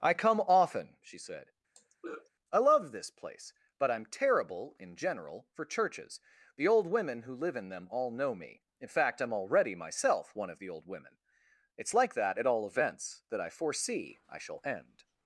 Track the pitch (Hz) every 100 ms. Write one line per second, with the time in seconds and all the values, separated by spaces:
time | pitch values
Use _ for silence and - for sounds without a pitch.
0 | 165 175 220 214 190 185 175 107 71 _
1 | - 87 - 78 - _ _ - _ _
2 | - - _ _ _ 190 269 302 165 107
3 | - _ 78 - - _ _ _ 135 113
4 | 110 - 269 214 85 90 135 - 90 87
5 | 175 131 76 92 _ - 160 - 208 -
6 | - - _ _ _ - 160 226 175 226
7 | 170 120 117 127 170 131 95 92 90 117
8 | 127 117 139 101 69 53 _ _ 127 165
9 | 135 - 120 107 95 175 131 90 80 -
10 | 269 113 - 107 95 80 95 80 85 87
11 | 65 _ _ _ _ _ _ - - 220
12 | 254 120 98 113 123 113 104 127 143 -
13 | - - _ 104 85 - 156 139 - 208
14 | 78 - _ 78 - 76 139 101 62 _
15 | _ _